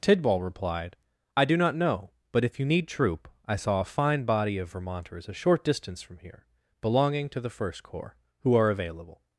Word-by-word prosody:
Tidball 185 - +5
replied, 90 -2 -5 0.4
"I 140 - +7
do 160 - +4
not 170 -3 +3
know, 155 - 0 0.2
but 120 - +3
if 120 - -2
you 135 - 0
need 160 +3 +2
troop, 110 - -1 0.2
I 105 - -1
saw 100 0 0
a - - 0
fine 145 +5 +1
body 105 -3 +1
of 90 -2 -6
Vermonters 90 -1 -10
a 105 - -10
short 175 - +3
distance 100 - -2
from 90 - -18
here, 85 -7 -20 0.3
belonging 145 +5 +2
to 135 - -6
the 120 -1 -6
First - - -7
Corps, - - -12 0.2
who 125 - +3
are 110 -2 +6
available." 85 -4 -6
110 Hz, 200 wpm, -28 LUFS, 90-145 Hz, 0.4 s, I